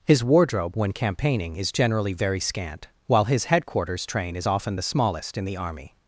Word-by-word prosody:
His 150 -7 +6
wardrobe 135 - +4
when 105 -3 -1
campaigning 105 - -2
is 95 0 -2
generally 110 -6 +1
very 95 +1 -1
scant, - - -5 0.2
while 105 -1 +5
his 130 0 +1
headquarters 155 - 0
train 90 0 -4
is 90 - -3
often 100 0 -1
the 95 - -5
smallest - - -1
in 100 - -4
the 95 0 -5
army. 85 -4 -9
100 Hz, 190 wpm, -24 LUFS, 90-120 Hz, 0.2 s, His